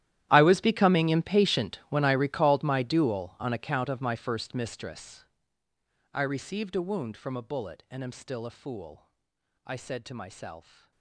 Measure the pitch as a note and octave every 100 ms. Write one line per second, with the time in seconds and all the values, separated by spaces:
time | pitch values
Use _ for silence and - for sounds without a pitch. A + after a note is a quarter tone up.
0 | _ _ _ D3 D#3 F#3+ A3+ A3 F#3+ F3
1 | D#3+ D#3+ - G#3 G3 - G2 - _ C#3+
2 | C#3 C3+ C#3 - D3+ C#3 D3+ C3+ A#2+ D#3+
3 | C#3 G2+ F2 _ A#2+ A#2 - C#3 B2+ B2+
4 | B2+ A#2 - A2+ - B2 A#2 - G2 D#2+
5 | - - _ _ _ _ _ _ _ _
6 | _ C3+ C#3 C3+ - G3+ G3+ F#3+ F3 G3+
7 | A#2 G#2 C#3 B2+ A2+ C#3+ G2 D2+ _ C3
8 | B2+ - - B2 A#2 - C#3+ A2+ D#2+ D#2
9 | _ _ _ _ _ _ - B2+ - B2+
10 | - B2 F#2+ - F#2+ E2 _ _ _ _